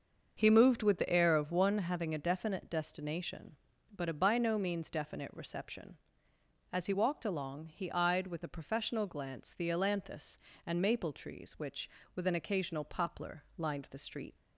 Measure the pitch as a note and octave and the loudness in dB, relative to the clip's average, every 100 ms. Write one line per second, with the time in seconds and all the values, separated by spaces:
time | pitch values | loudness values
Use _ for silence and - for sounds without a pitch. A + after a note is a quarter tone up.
0 | _ _ _ - G#3+ A3 C4 A#3+ G#3 F#3+ | _ _ _ 4 8 10 8 6 2 2
1 | - F3 F3 D#3 D3 E3+ G3 G#3 F3 F3 | 2 4 6 4 4 2 2 2 0 -2
2 | D#3+ D#3 E3+ F#3 A3 G3+ - D#3+ D#3 - | 0 0 0 0 0 -4 -2 -4 -4 -8
3 | D3 E3 - - - D3+ _ _ _ G#3 | -4 -4 -6 -10 -14 -20 _ _ _ -4
4 | E3+ D3+ F#3+ A#3+ A3+ A3 F#3 E3+ D#3+ D#3 | -4 2 4 4 2 2 0 -2 -2 -4
5 | D3+ D3+ C#3+ - - - - - - E3+ | -4 -6 -8 -8 -8 -8 -8 -14 -14 -18
6 | _ _ _ _ _ _ _ F#3 F3+ G3 | _ _ _ _ _ _ _ -4 0 2
7 | A#3 D4 A3 E3 C3+ C#3+ D#3+ - F#3 F3 | 2 2 -4 -2 -4 -6 -12 -8 -4 0
8 | F3 F3+ F#3 E3+ E3 F3 - A3 - A3+ | 2 2 -2 -6 -6 -8 -4 -4 -2 -2
9 | G3+ D3 C3+ C3+ - - E3+ E3+ G3 G#3 | -2 -4 -6 -8 -12 -4 -2 2 2 0
10 | - E3 - - - - - E3+ G3 A#3+ | -4 -10 -10 -12 -18 -12 -2 0 2 2
11 | E3 - - C#3+ - - D3 - - - | -2 -4 -10 -10 -12 -8 -8 -8 -12 -14
12 | - - F3 F3 - G3 F3 D#3+ D3 - | -10 -4 0 -2 0 -2 -2 -4 -6 -4
13 | D3+ - - D3 _ - D#3+ C#3+ C3+ C#3 | -4 -4 -10 -12 _ -4 -2 -2 -6 -8
14 | - D3 - _ _ | -8 -8 -10 _ _